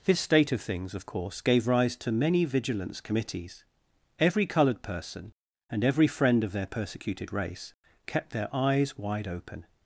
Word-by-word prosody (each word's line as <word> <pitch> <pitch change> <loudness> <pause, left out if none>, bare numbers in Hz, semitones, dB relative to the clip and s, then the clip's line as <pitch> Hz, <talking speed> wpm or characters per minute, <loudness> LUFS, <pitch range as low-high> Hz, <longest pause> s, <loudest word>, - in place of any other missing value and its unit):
This 190 -3 +4
state 155 -2 +5
of 125 -5 -1
things, 95 +2 -6
of 95 -1 -9
course, 90 -1 -7
gave 125 -3 +4
rise 125 -1 +3
to 120 - -4
many 160 +10 +3
vigilance 130 - -2
committees. 95 -5 -5 0.5
Every 180 +5 +3
colored 140 - +3
person, - - -9 0.4
and 105 - -3
every 140 +5 +5
friend 125 -6 +3
of 105 - -4
their 100 -2 -3
persecuted 95 - -7
race, - - -6 0.3
kept - - -3
their - - -4
eyes 135 +1 +1
wide 105 0 -5
open. 90 -1 -10
125 Hz, 165 wpm, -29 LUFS, 105-140 Hz, 0.5 s, state